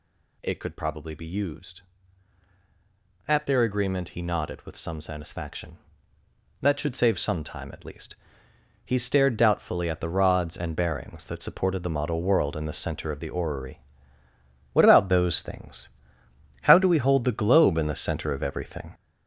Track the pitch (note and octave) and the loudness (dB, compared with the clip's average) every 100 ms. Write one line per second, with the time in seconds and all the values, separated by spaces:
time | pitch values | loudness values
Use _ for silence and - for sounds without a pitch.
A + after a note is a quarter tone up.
0 | _ _ _ _ - F#2 F#2+ - D#2+ D2+ | _ _ _ _ -6 -4 -6 -4 -6 -4
1 | D#2 D#2 D#2+ F#2+ F#2+ C2+ - - _ _ | -10 -8 -6 -4 -4 -6 -14 -20 _ _
2 | _ _ _ _ _ _ _ _ _ _ | _ _ _ _ _ _ _ _ _ _
3 | _ _ - - - C3 A#2 G#2 G2 F#2 | _ _ -2 -2 2 2 2 0 0 -2
4 | F2 F2+ E2+ E2+ D2+ C#2 - - - D#2+ | -4 -6 -2 -2 -2 -6 -10 -8 -6 -6
5 | D2+ D2+ D2 - D2 - D#2 F2 _ _ | -6 -8 -8 -8 -10 -10 -14 -18 _ _
6 | _ _ _ _ _ _ C#3+ C#3+ D3 - | _ _ _ _ _ _ 0 0 -2 0
7 | A#2+ G2 - F2+ D2 D2 C#2 - - - | 0 2 -2 -2 -4 -10 -10 -12 -14 -12
8 | - - _ _ _ _ _ _ - B2+ | -14 -16 _ _ _ _ _ _ -2 0
9 | - C#3+ C#3 A2 A2+ G#2 - F2 E2+ E2 | 2 4 2 4 2 2 -2 -2 -2 -2
10 | E2+ F#2 F#2+ F#2 F2 - E2+ D#2+ E2+ D2 | -2 2 4 4 0 -4 -4 0 -2 -2
11 | - D2 - E2 - - F#2+ F2+ F2 D#2 | -8 -10 -8 -4 -4 -2 -2 0 -2 -2
12 | D2+ E2 F2+ F#2 D2 D#2 D#2 - F2 D#2 | 0 0 2 2 2 -2 -2 -2 -2 -4
13 | D#2+ D2 D#2+ D2+ E2 C#2 C2 D2 _ _ | -6 -6 -6 -4 -4 -4 -8 -12 _ _
14 | _ _ _ _ _ _ _ D3 G#3 D3+ | _ _ _ _ _ _ _ 4 8 6
15 | G2 F#2 F2+ - - - - - - _ | 6 2 4 0 -4 -12 -12 -14 -14 _
16 | - _ _ _ - _ - F3 F#3 E3 | -20 _ _ _ -20 _ 6 6 6 2
17 | B2 C3+ B2 A2 G#2+ D3 B2+ E2 D2+ D2 | 4 2 2 0 4 6 6 4 0 0
18 | - D2+ D2+ C#2 C#2+ C#2 C2+ - D#2+ - | 0 0 -2 -2 -4 -4 -8 -10 -12 -16
19 | _ _ | _ _